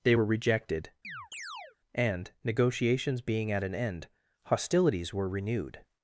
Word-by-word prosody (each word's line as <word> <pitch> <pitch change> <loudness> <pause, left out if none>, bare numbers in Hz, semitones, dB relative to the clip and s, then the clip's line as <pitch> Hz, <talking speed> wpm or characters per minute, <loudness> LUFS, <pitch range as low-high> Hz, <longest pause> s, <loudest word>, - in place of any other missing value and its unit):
They 120 -2 +7
were 115 -2 +6
rejected, 110 -5 +1 1.0
and, 105 -6 0
negotiations 125 +2 +2
being 110 -2 -1
at 100 -1 0
an 95 0 -3
end, 100 -10 -4 0.3
hostilities 110 - +2
were 100 -1 -1
renewed. 100 +3 -4
110 Hz, 120 wpm, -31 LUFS, 100-120 Hz, 1.0 s, They